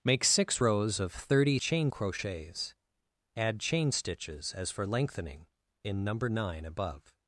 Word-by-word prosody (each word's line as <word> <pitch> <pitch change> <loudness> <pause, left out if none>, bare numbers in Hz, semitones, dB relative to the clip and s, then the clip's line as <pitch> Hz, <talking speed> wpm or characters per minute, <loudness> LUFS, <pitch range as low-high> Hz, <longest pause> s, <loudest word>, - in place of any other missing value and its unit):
Make 125 +1 +4
six 200 -10 +6
rows 105 -3 +3
of 95 -2 -2
thirty 140 +5 +3
chain 160 +2 +2
crochets. 95 - -4 0.6
(Add 110 -1 -1
chain 160 +3 +1
stitches 75 - -3
as 95 -2 -4
for 100 - -4
lengthening 100 - -3 0.4
in 100 -1 -4
number 115 +4 -1
nine 95 -8 -3
above.) 80 -3 -7
105 Hz, 140 wpm, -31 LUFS, 90-125 Hz, 0.6 s, six